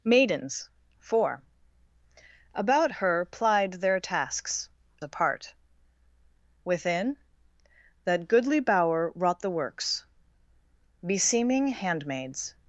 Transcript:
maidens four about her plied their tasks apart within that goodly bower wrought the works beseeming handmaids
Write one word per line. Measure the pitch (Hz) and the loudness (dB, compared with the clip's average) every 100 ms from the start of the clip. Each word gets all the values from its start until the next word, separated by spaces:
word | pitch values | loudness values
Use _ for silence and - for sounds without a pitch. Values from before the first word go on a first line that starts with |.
maidens | 220 247 254 156 135 - - _ _ _ | 6 6 6 0 -4 -10 -14 _ _ _
four | - 226 170 127 _ _ _ _ _ _ _ - - - _ | 0 2 2 -2 _ _ _ _ _ _ _ -20 -20 -20 _
about | - 202 285 320 | -4 2 2 2
her | - 190 170 | 0 0 0
plied | 180 - 226 208 196 | -2 0 2 4 2
their | 180 190 190 | 0 0 0
tasks | - 170 131 - - - - _ _ _ | -2 -4 -2 -6 -6 -8 -8 _ _ _
apart | 147 - 156 - - _ _ _ _ _ _ _ _ _ _ _ | -14 -2 -2 -2 -10 _ _ _ _ _ _ _ _ _ _ _
within | - 180 180 175 233 285 _ _ _ _ _ _ _ _ - | -4 -2 0 -2 -2 -6 _ _ _ _ _ _ _ _ -2
that | 175 170 | -2 4
goodly | 233 254 302 | 2 4 0
bower | 254 190 165 165 165 | 2 4 4 2 -2
wrought | - 180 180 | 0 0 0
the | 196 | -4
works | 165 131 - - - - _ _ _ _ _ _ _ _ _ | -4 -4 -6 -6 -6 -10 _ _ _ _ _ _ _ _ _
beseeming | 175 196 - 233 240 262 277 | -4 -2 0 0 2 0 0
handmaids | 233 190 165 147 135 131 135 - - | -2 -4 -4 -4 -8 -8 -12 -14 -14